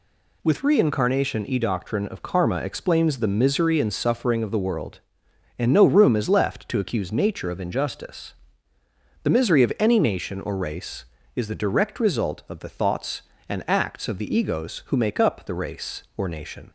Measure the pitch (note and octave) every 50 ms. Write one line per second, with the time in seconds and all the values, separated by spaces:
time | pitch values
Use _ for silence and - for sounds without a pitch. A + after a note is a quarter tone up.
0 | _ _ _ _ _ _ _ _ _ D#3 D3 - - C#4 D4+ C4 F3+ D3+ C#3 -
1 | B2 B2 C3 C3+ C#3 - - A2 G2+ - B2+ B2 A2+ G#2 F#2+ F2+ - - - G2+
2 | G2+ - - - - - - F3+ E3 A#2+ F#2 D#2+ C#2 G2 - - - F#3 E3 E3
3 | E3 D#3+ C#3 B2+ A2 G2+ G2 G#2 B2 C#3 C#3 - E3 E3 E3 D#3 A#2+ G#2+ - -
4 | - A#2+ A#2 - - B2 A#2 A2+ A2+ G2+ G#2+ G#2 F#2 F#2+ F2 D#2+ D#2+ E2+ - -
5 | _ _ _ _ _ _ _ _ _ _ _ - A#2+ A#2 C#3+ G3 G#3 C#3+ C3+ G3+
6 | G#3+ D3 A2 G#2+ G#2+ D3+ G3 G3 A2 E2+ - - - - - G#2+ F#2+ - - A2
7 | F#2+ F2+ G#2+ A#2+ F3+ A3 - - - F2 F2 F2+ F#2 F2 G2 B2+ D3 C3+ - -
8 | - - - - - - - - - _ _ _ _ _ _ _ _ _ _ _
9 | _ _ _ _ _ C#3+ E3+ B3 B3+ G#3 E3+ C#3 A#2+ G#2+ - - G#3+ A3+ A#3+ A3
10 | D#3+ A2+ F#2+ F2+ - - G2 G2 - G2+ G2+ G2 F#2 D#2 D#2 F2+ - - - -
11 | - _ _ _ _ _ _ B2+ A2+ G2+ G#2+ - G#2+ G2+ G2+ C#3+ G#3 - - -
12 | A#3 G3+ D3 A#2+ F#2 D#2 D2+ - _ - F#2 - - E2 - - G#2+ G2 A2 -
13 | - - - - _ _ _ _ _ - G2+ F#2 - - F#3 G3 B2 - - -
14 | - - G#2 F#2 G#2+ - G3 A3+ G#3 A#2 E2+ D#2 D#2+ - - - - - C#3 B2+
15 | A#2 G#2+ - - A3+ G3+ - - - - F#2 F2 F2 C#2+ C#2+ - - - - -
16 | - _ _ - G2 F2+ E2 D#2 D#2+ - - F#2+ F2 -